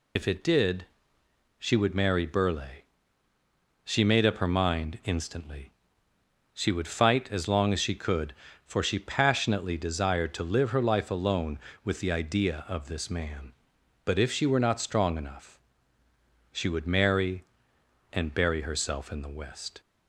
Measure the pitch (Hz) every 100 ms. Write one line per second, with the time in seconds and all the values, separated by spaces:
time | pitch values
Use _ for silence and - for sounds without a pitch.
0 | _ 95 101 87 - 160 95 92 - _
1 | _ _ _ _ _ _ - 117 98 92
2 | 98 92 80 101 92 78 67 - _ _
3 | _ _ _ _ _ _ _ _ - -
4 | 104 110 110 101 90 92 92 82 80 82
5 | - 82 - 85 78 71 69 _ _ _
6 | _ _ _ _ _ - - 87 82 -
7 | 113 127 - 101 82 101 101 92 - 95
8 | - 85 78 - - - _ 104 90 95
9 | - - 139 131 - 101 90 85 85 80
10 | 95 90 80 - 85 113 135 135 117 107
11 | - 92 95 95 80 73 - - - -
12 | 92 82 78 101 98 78 - 87 - 76
13 | - 85 78 71 69 _ _ _ _ _
14 | - 92 127 - 147 131 120 113 - 113
15 | 92 80 69 67 - - _ _ _ _
16 | _ _ _ _ _ - 98 82 78 92
17 | 98 95 95 92 - _ _ _ _ _
18 | _ 92 80 80 87 80 76 76 - 69
19 | - 76 73 73 69 - - - _ _